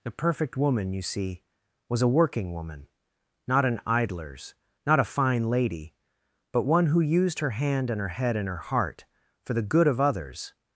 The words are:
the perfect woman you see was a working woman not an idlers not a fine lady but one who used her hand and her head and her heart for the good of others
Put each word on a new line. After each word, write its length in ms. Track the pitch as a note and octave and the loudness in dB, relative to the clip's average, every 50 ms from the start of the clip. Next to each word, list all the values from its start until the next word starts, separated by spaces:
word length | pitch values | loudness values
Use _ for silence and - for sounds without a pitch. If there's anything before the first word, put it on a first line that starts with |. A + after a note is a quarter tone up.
| _ | _
the 80 | A#2+ | -10
perfect 460 | - - D#3 E3+ D#3 - D#3+ C#3 - | -8 -2 0 0 0 0 -4 -4 0
woman 360 | C3 C#3+ D3 C3 A2 F#2+ F#2 F#2+ | 0 2 2 2 0 0 -2 -4
you 80 | F#2+ | -4
see 420 | F#2 - - G#2 G2 F#2+ F2+ - _ _ _ _ _ _ _ _ _ | -6 -4 -4 -4 -4 -4 -6 -8 _ _ _ _ _ _ _ _ _
was 140 | _ A#2+ A2+ | _ 0 2
a 60 | B2+ | 2
working 460 | A#2+ B2 D#3 E3+ D3 - A#2 F#2+ F2+ F2 | 4 4 4 2 2 0 -4 -4 -4 -6
woman 340 | E2 E2 E2 D#2 C#2+ C#2 _ _ _ _ _ _ _ _ _ _ _ _ | -6 -8 -8 -10 -12 -16 _ _ _ _ _ _ _ _ _ _ _ _
not 180 | - C3 C3+ C3 | 0 2 2 4
an 140 | B2+ A#2 G#2 - | 2 0 -2 -2
idlers 680 | - A#2 A#2+ A#2 G2+ F#2 E2+ D#2+ C#2+ C2+ C2 - - _ _ _ _ _ _ _ | 0 0 0 0 0 -4 -6 -8 -10 -12 -14 -16 -20 _ _ _ _ _ _ _
not 140 | C#3+ D#3 C#3+ | 2 2 2
a 40 | A#2 | 2
fine 460 | - - C#3+ C3+ C3 B2+ A#2 A2+ A2+ | 0 0 0 2 2 2 2 0 0
lady 440 | A#2+ B2+ B2+ A2 F2 D#2+ D2+ D#2 _ _ _ _ _ _ _ _ _ _ _ _ | 0 0 0 -2 -4 -8 -10 -14 _ _ _ _ _ _ _ _ _ _ _ _
but 120 | - A#2+ G#2 | -2 0 2
one 240 | B2+ D#3 F3 F3 | 4 2 4 4
who 120 | D3+ D3+ E3+ | 4 4 2
used 400 | E3 D3 D#3+ F3+ F#3 F#3 D#3+ - | 4 4 2 2 2 0 -2 -2
her 120 | D#3+ C3+ | -4 -4
hand 380 | G#2+ A2 C#3+ C#3+ C#3 C3+ C3 A#2 | -2 -2 0 0 0 0 0 -2
and 120 | A2+ G#2 | -2 -2
her 80 | G2+ F#2 | -2 -4
head 260 | E2 - C3 B2 A2+ | -4 -2 -2 0 0
and 120 | G#2+ G2+ | 0 -2
her 100 | F#2+ F2+ | -2 -4
heart 480 | E2 - - C3+ B2 G2+ D2+ - - - _ _ _ _ _ _ _ _ | -6 -6 -2 0 0 0 0 -4 -12 -20 _ _ _ _ _ _ _ _
for 100 | - A#2+ | -2 -2
the 80 | A#2 | -2
good 260 | G#2+ G2+ - E3 E3 | 0 2 4 4 4
of 120 | D3+ B2 A#2+ | 4 4 4
others 540 | C#3 C#3+ A#2+ F#2+ D2 C2 A#1+ - - - _ _ _ _ _ | 2 0 0 -2 -6 -8 -12 -14 -14 -16 _ _ _ _ _